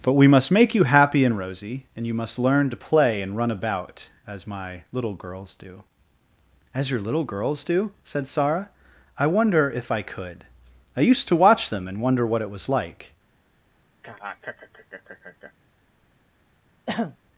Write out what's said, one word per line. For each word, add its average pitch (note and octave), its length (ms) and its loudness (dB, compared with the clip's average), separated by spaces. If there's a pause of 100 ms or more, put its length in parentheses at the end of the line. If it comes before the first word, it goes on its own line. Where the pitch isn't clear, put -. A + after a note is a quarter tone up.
But C3 120 0
we C#3 140 8
must C#3 220 6
make A3+ 240 4
you G#3 100 4
happy C#3+ 400 4
and A#2 140 2
rosy, G2 460 -8 (120)
and A#2 120 -6
you A#2 60 -4
must A2+ 260 -6
learn C#3 320 2
to A#2 40 -8
play B2 460 2
and G2 160 -6
run A#2 140 -2
about, G2+ 560 -6 (200)
as G2+ 200 -14
my F#2 340 -12 (100)
little A#2+ 220 -6
girls F#2 400 -12
do" F#2+ 300 -20 (920)
"As C3+ 140 -4
your B2 120 -2
little B2+ 220 -4
girls B2 400 -4
do?" F#3+ 280 -2 (120)
said C#3 240 -6
Sara. D#3 440 -2 (480)
"I C#3+ 80 2
wonder E3+ 420 2
if B2 220 -6
I A2 100 0
could. F2+ 440 -12 (520)
I B2+ 40 0
used A#3 260 4
to F3+ 80 4
watch G3 340 4
them F#2 180 -6
and G2 140 -8
wonder B2 240 2
what A2+ 160 0
it G#2+ 80 -6
was G2+ 180 -10
like. G2+ 460 -4 (4000)